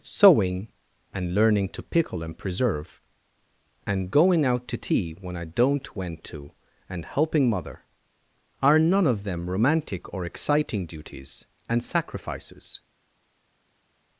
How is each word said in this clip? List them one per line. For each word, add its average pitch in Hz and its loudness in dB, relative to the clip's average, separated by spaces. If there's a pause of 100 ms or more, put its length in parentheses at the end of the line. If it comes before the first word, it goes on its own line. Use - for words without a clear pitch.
Sewing, 104 4 (440)
and 90 -2
learning 104 4
to - -8
pickle 123 -2
and 82 -8
preserve, 92 -2 (840)
and 95 -2
going 165 4
out 123 0
to - -4
tea 90 -2
when 90 -8
I 85 -6
don't 131 0
went 87 -6
to, 76 -10 (360)
and 90 -6
helping 147 0
mother, 85 -4 (800)
are 147 4
none 180 4
of 110 0
them 87 -4
romantic 113 0
or 92 -4
exciting 117 -2
duties 69 -8 (220)
and 120 0
sacrifices. - -6 (1400)